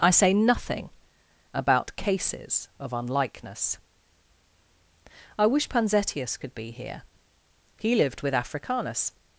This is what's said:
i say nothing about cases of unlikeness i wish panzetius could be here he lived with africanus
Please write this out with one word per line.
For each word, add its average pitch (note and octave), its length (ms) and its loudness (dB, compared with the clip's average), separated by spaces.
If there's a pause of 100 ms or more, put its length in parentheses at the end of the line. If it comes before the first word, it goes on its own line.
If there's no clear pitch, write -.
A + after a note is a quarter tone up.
i F3 60 6
say F#3 240 6
nothing A3+ 560 0 (640)
about C3 420 2
cases - 720 -4 (120)
of C#3 120 -8
unlikeness A#2+ 840 -4 (1600)
i G#3+ 80 6
wish C4 240 2
panzetius G3+ 680 0
could - 180 -10
be A2+ 160 -8
here A2+ 320 -10 (720)
he A#3 200 0
lived D3 260 0
with C#3 120 -2
africanus C#3+ 760 -4 (280)